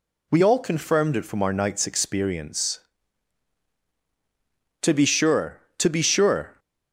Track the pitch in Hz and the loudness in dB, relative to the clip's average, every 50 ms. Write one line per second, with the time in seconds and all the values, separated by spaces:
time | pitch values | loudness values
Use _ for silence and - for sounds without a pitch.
0 | _ _ _ _ _ _ 151 165 185 202 247 254 247 - 175 151 - - 165 156 | _ _ _ _ _ _ 2 4 4 4 4 2 0 -4 -4 -4 -2 0 0 0
1 | 151 156 139 110 - - - 104 98 95 95 98 101 104 101 - - 101 - - | 2 0 -2 -4 -4 -4 -4 -2 -2 0 0 0 -2 -2 -2 -4 -6 -6 -4 -6
2 | - - 104 98 98 98 92 82 76 76 - - - - - - _ _ _ _ | -6 -4 -2 -2 -2 -2 -4 -6 -8 -10 -8 -8 -6 -6 -8 -10 _ _ _ _
3 | _ _ _ _ _ _ _ _ _ _ _ _ _ _ _ _ _ _ _ _ | _ _ _ _ _ _ _ _ _ _ _ _ _ _ _ _ _ _ _ _
4 | _ _ _ _ _ _ _ _ _ _ _ _ _ _ _ _ - 165 156 139 | _ _ _ _ _ _ _ _ _ _ _ _ _ _ _ _ 0 0 2 2
5 | 147 135 - - 156 160 147 107 85 76 - - _ _ _ - - 180 156 165 | 2 2 2 0 2 2 2 2 0 -4 -10 -16 _ _ _ -2 -2 -2 0 0
6 | 151 - - - 202 202 120 80 73 - _ _ _ _ _ _ _ _ | -2 0 2 2 2 2 2 0 -4 -8 _ _ _ _ _ _ _ _